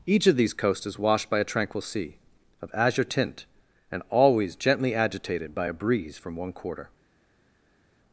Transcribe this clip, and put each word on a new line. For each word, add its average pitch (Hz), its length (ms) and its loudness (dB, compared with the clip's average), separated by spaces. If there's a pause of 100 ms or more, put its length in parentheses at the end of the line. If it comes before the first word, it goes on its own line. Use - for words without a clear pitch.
Each 190 180 4
of 180 100 8
these 117 180 2
coasts 98 340 0
is 98 100 -8
washed 107 320 2
by 107 100 2
a 104 60 2
tranquil 104 360 -4
sea, 82 360 -8 (440)
of - 120 -12
azure 120 300 2
tint, 107 420 -4 (460)
and 90 180 -6
always 113 460 4
gently 131 400 0
agitated 95 580 -2
by 90 140 -2
a 87 80 -4
breeze 92 440 -2
from 82 200 -10
one 90 160 -6
quarter. 80 360 -10 (1200)